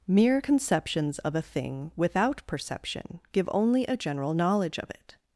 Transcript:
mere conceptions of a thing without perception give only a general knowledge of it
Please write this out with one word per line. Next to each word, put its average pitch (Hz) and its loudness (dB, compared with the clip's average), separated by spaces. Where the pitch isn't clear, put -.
mere 233 6
conceptions 165 0
of 151 -4
a 160 0
thing 135 -8
without 185 0
perception - -10
give 185 0
only 233 2
a 254 -2
general 143 -4
knowledge 175 0
of - -10
it - -18